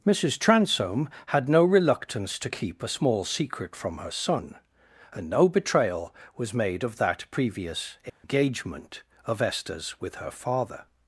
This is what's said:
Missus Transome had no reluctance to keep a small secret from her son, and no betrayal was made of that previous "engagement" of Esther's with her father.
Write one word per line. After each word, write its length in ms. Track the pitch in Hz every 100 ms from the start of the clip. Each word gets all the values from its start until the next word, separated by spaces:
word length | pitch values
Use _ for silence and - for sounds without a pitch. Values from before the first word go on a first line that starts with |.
Missus 320 | 202 202 160
Transome 760 | - - 226 202 - 92 107 151 - -
had 200 | 147 131
no 160 | 156
reluctance 760 | 180 190 165 123 - 113 95 -
to 100 | 127
keep 380 | - 95 -
a 40 | 113
small 360 | - 139 107
secret 500 | 90 - 139 - 92
from 240 | - 92 82
her 140 | 92
son, 420 | - - 143 - - _ _ _ _ -
and 160 | 110 82
no 200 | 110 180
betrayal 680 | 190 - 160 110 87 85 - - -
was 180 | 117
made 300 | 117 101 90
of 140 | 123 110
that 260 | 98 85 -
previous 680 | - 123 98 85 78 - - -
"engagement" 960 | _ - 139 139 - - 71 - - _ _
of 180 | - 110
Esther's 580 | 113 - - 85 - -
with 160 | 92 -
her 140 | 78
father. 540 | - 127 127 110 - - _